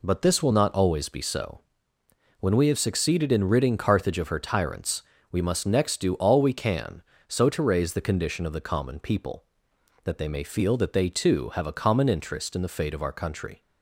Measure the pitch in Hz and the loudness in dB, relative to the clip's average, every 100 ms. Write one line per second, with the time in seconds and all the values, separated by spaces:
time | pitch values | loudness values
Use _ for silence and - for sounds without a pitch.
0 | 92 95 180 180 143 107 101 - 95 78 | 0 2 2 2 2 4 4 4 2 2
1 | 73 65 - - 50 - _ _ _ _ | -4 -8 -6 -6 -8 -12 _ _ _ _
2 | _ _ _ _ 95 107 147 143 113 - | _ _ _ _ 2 4 4 2 -2 -2
3 | - 165 147 117 95 117 131 110 - 98 | 0 0 2 2 4 4 4 0 4 4
4 | - 87 85 80 - 107 80 50 - - | 2 -4 -4 -4 -2 -2 -2 -4 -6 -8
5 | _ _ _ 87 87 85 101 117 156 - | _ _ _ -2 -2 -2 0 0 0 -2
6 | 92 90 98 135 139 127 117 82 50 - | -2 2 4 6 4 0 -2 -2 -6 -14
7 | _ _ _ - 127 - 139 90 85 - | _ _ _ 2 2 4 2 2 2 -2
8 | - 92 82 - 82 78 - 76 64 73 | 0 0 -2 -4 -4 -6 -4 -4 -4 -10
9 | - 101 - - _ _ _ _ _ _ | -4 -4 -4 -12 _ _ _ _ _ _
10 | - 80 78 73 71 - 95 123 95 95 | -8 -4 -4 -4 -4 -2 0 2 0 0
11 | 92 - 180 85 57 - 78 - 110 117 | 0 0 2 2 -2 -6 -6 -2 0 2
12 | 139 85 - - - 98 90 - 76 73 | 2 0 -4 -10 -6 -6 -6 -4 -4 -4
13 | 71 - 82 78 - - _ _ | -6 -6 -8 -8 -12 -14 _ _